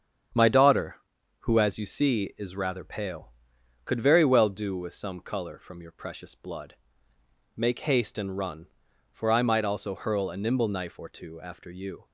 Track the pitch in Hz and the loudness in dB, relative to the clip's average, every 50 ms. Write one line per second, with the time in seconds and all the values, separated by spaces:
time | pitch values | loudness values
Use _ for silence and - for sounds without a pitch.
0 | _ _ _ _ _ _ - 117 113 117 110 131 135 143 123 101 82 - - - | _ _ _ _ _ _ 4 6 6 8 8 8 8 8 6 4 0 -4 -10 -16
1 | _ _ _ _ _ _ _ _ - - 113 113 107 104 - - 107 - - - | _ _ _ _ _ _ _ _ -2 2 4 4 4 4 0 -2 -8 -8 -2 0
2 | 147 143 123 107 98 - - - 104 92 92 98 95 92 90 90 82 - - 110 | 2 2 2 0 -2 -4 -6 -10 -10 -8 -6 -4 -4 -4 -4 -6 -12 -10 -8 -6
3 | 104 95 87 78 71 - _ _ _ _ _ _ _ _ _ _ _ - 131 120 | -6 -4 -6 -8 -12 -18 _ _ _ _ _ _ _ _ _ _ _ -4 -4 2
4 | 110 139 156 175 160 131 127 120 110 104 95 98 107 101 95 90 87 87 - - | 4 4 6 6 6 6 6 6 4 4 0 -4 -4 -4 -4 -4 -6 -8 -10 -8
5 | - 98 92 92 - - - 98 90 85 76 - - - 90 87 85 82 _ _ | -8 -8 -8 -8 -8 -6 -6 -6 -6 -6 -12 -14 -16 -16 -14 -14 -14 -16 _ _
6 | - 92 82 - - - - _ - 92 85 78 73 - - _ _ _ _ _ | -12 -12 -10 -10 -14 -16 -18 _ -10 -10 -8 -8 -10 -14 -18 _ _ _ _ _
7 | _ _ _ _ _ _ _ _ _ _ _ - 117 120 120 - - 156 139 123 | _ _ _ _ _ _ _ _ _ _ _ 0 0 0 0 -2 -2 0 2 2
8 | 113 - - 107 101 95 95 98 95 90 78 80 85 _ _ _ _ _ _ _ | 0 -2 -4 -4 -4 -4 -4 -4 -4 -4 -6 -10 -16 _ _ _ _ _ _ _
9 | _ _ _ - 113 110 110 120 123 117 113 110 107 101 104 104 - 104 95 - | _ _ _ -4 0 2 2 2 4 2 2 2 2 0 -2 -2 -4 -6 -6 -4
10 | - 113 107 101 98 90 85 98 101 117 131 127 117 104 101 92 90 87 - - | -4 -2 0 0 -2 -2 -4 -4 -2 0 0 2 0 0 0 -4 -6 -8 -10 -12
11 | 82 82 - - 90 82 82 80 82 87 87 - - 87 90 90 95 98 87 82 | -14 -14 -12 -14 -14 -12 -12 -12 -12 -12 -12 -12 -14 -14 -10 -8 -8 -8 -8 -10
12 | - _ | -14 _